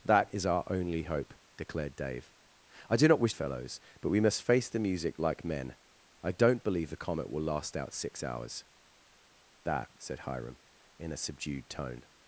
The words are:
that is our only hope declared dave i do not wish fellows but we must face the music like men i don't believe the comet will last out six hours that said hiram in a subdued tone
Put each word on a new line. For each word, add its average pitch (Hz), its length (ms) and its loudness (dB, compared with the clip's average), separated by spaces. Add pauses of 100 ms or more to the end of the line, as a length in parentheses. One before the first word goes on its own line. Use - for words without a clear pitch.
that 104 300 6
is 92 120 -2
our 90 220 2
only 87 360 0
hope 76 300 -4 (240)
declared 76 380 -6
dave 65 380 -6 (560)
i 113 60 4
do 123 120 6
not 156 120 8
wish 113 140 4
fellows 64 500 -6 (200)
but - 100 0
we 101 100 6
must 107 220 4
face 123 260 2
the 113 120 -2
music 90 380 0
like 78 260 0
men 69 320 -4 (460)
i 90 100 -2
don't 120 320 4
believe 85 260 0
the 76 60 -8
comet 80 340 -4
will 73 120 -2
last 78 340 -2
out 71 180 -6
six - 280 -8
hours 58 420 -8 (1000)
that 73 340 -2
said - 240 -10
hiram 62 380 -8 (380)
in 82 140 -8
a 76 60 -6
subdued 71 520 -8
tone 64 360 -8 (240)